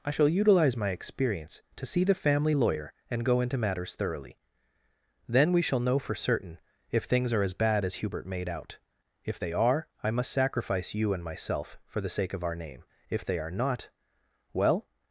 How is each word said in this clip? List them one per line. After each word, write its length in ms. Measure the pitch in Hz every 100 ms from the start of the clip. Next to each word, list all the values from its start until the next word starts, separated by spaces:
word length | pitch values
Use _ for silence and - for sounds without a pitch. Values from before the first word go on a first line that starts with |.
I 80 | -
shall 200 | 147 151
utilize 480 | 175 214 185 151 113
my 140 | 101
experience 680 | 92 - - 131 90 78 - _
to 120 | - 123
see 180 | 175
the 100 | 185
family 400 | 185 147 143 151
lawyer 400 | 147 113 78 76 _ _
and 160 | 117
go 160 | 120 123
into 160 | 123 127
matters 380 | 110 90 90
thoroughly. 420 | - 98 78 64 - _ _ _ _ _ _ _ _ -
Then 260 | 120 160
we 100 | 175
shall 160 | - 127
know 200 | 123 139
for 160 | -
certain 440 | 107 - 120 87 82 _ _ _
if 140 | 117
things 280 | - 127 123
are 100 | 113
as 120 | 98
bad 280 | 90 113 107
as 120 | 95
Hubert 320 | - 104 92 90
made 220 | 92 90
out. 280 | 82 - - _ _ _ _
If 140 | - -
they 140 | 87
are, 360 | 85 117 147 - _
I 80 | 107
must 200 | 117 120
sacrifice 640 | - 131 - - 95 -
you 180 | 107 104
and 120 | 92
myself 540 | 82 82 - 80 73 - _
for 140 | 107
the 100 | 95
sake 220 | - 92
of 100 | 92
our 120 | 87
name; 300 | 85 80 62 - _ _
if 160 | 107
they 140 | - 87
are 120 | 80
not" 380 | 92 135 123 - _ _ _ _ _ _
"Well?" 340 | 90 104 180 _ _ _